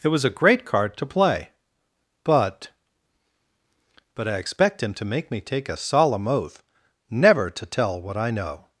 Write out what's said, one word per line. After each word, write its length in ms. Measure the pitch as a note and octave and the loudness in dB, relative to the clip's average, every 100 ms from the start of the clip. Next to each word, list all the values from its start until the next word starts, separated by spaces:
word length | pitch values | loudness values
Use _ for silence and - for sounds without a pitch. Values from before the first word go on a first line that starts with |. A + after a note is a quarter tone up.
It 40 | D#3 | 0
was 180 | D#3 | 2
a 40 | C3 | 0
great 360 | - F3+ B3 | 2 4 4
card 320 | - G2+ G#2 - | 2 0 0 -4
to 80 | |
play. 440 | D3 F#3+ F#3+ F2+ - _ _ _ _ _ _ _ | -6 2 2 2 -6 _ _ _ _ _ _ _
But 460 | - D3 G2 - - _ _ _ _ _ _ _ _ _ _ _ _ _ _ | 2 2 2 -4 -20 _ _ _ _ _ _ _ _ _ _ _ _ _ _
but 140 | - A2 | -6 -4
I 100 | G2+ | -4
expect 460 | - - G3+ - | -6 0 0 2
him 100 | G#2+ | -6
to 100 | G2+ | -6
make 260 | G#2 B2+ - | -4 -6 -6
me 100 | A2+ | -10
take 280 | - C3+ C3+ | -6 -6 -6
a 80 | B2 | -8
solemn 500 | - C#3 D#3 G#2 G#2 | 0 2 2 0 -2
oath 360 | C3+ D#2 - _ _ _ _ _ | -2 -4 -14 _ _ _ _ _
never 400 | A2+ F#3+ E3+ F#2 | 4 4 4 0
to 160 | - | -6
tell 360 | - - A2 F2+ | -8 -2 -2 -2
what 160 | F2+ G2+ | -6 -4
I 140 | A#2 | -2
know." 360 | G#2+ E2+ C#2+ _ _ | -2 -6 -8 _ _